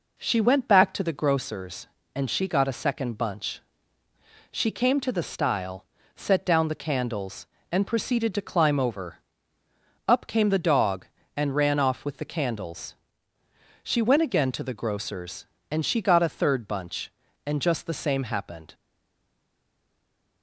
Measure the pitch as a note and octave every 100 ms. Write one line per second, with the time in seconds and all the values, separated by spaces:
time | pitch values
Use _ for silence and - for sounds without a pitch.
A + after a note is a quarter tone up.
0 | _ _ - A3+ G#3+ C#4 - G3 F#3+ -
1 | E3 D3 D3 C#3 - G2+ F#2 - - _
2 | _ C#3 C3+ - - - C3+ - C#3+ -
3 | B2+ G#2+ A2+ G2 - - _ _ _ _
4 | _ _ _ - _ - A3+ - B3+ C#4
5 | C4 F#3+ - - C#3 G#2 F#2 F#2 _ _
6 | _ - - F#3 F#3 E3 D#3+ D#3 - C3
7 | B2 G#2+ G2 - - _ _ F#3 G3+ A3+
8 | - A#3+ A3+ G3 - F3+ D3+ C#3+ B2+ G2+
9 | F2 - _ _ _ _ _ _ _ _
10 | - A#3+ - A3+ G#3 F#3+ D#3+ C#3 G#2+ F#2+
11 | - _ _ - D3 C3+ D3 D3 C3+ -
12 | D3 - C#3+ - C3+ G#2 F2 E2+ - _
13 | _ _ _ _ _ _ _ _ - A#3+
14 | A3 D4 D4+ F3 C3 - C3 A2 A2+ G#2
15 | - F#2+ F2 - - _ _ D#3 D3+ A3+
16 | G3 E3+ E3 - D#3+ C3+ G#2 G2+ F2+ -
17 | - _ _ _ - D3+ F3 E3 - D#3+
18 | D3+ C3+ A#2 A2 - E2 D#2+ - _ _
19 | _ _ _ _ _ _ _ _ _ _
20 | _ _ _ _